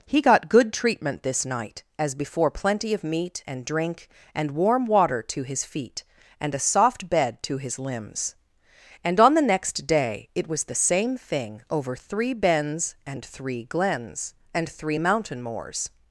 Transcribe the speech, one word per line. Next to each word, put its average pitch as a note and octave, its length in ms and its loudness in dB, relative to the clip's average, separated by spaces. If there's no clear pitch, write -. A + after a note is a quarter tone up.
He D4 160 2
got A3 280 6
good A3 240 6
treatment D3+ 500 -2
this - 220 -2
night, B2 380 -6
as D3 160 -2
before D3 340 0
plenty G#3 440 -2
of G3 100 -4
meat E3 420 -4
and B2+ 200 -8
drink, D#3+ 440 -4
and D3+ 200 -4
warm A3 320 2
water F#3 380 4
to - 200 -8
his C3 220 -6
feet, - 400 -10
and D3 160 -4
a C3+ 100 -4
soft G#3 440 2
bed C#3 360 0
to C#3 120 -4
his C3 220 -8
limbs B2+ 560 -8
and F3+ 160 2
on C4+ 140 10
the D#4+ 80 6
next F#3+ 440 0
day A#2 480 0
it E3 140 -4
was D#3 160 -4
the - 100 -10
same A3+ 420 0
thing, A2+ 540 -6
over B2+ 240 -2
three A#3 380 -4
Bens E3 640 0
and C3+ 180 -10
three B2+ 380 -8
Glens, D3+ 720 -4
and E3 160 -2
three D#3 300 -4
Mountain E3+ 460 -2
Moors. G#2+ 480 -8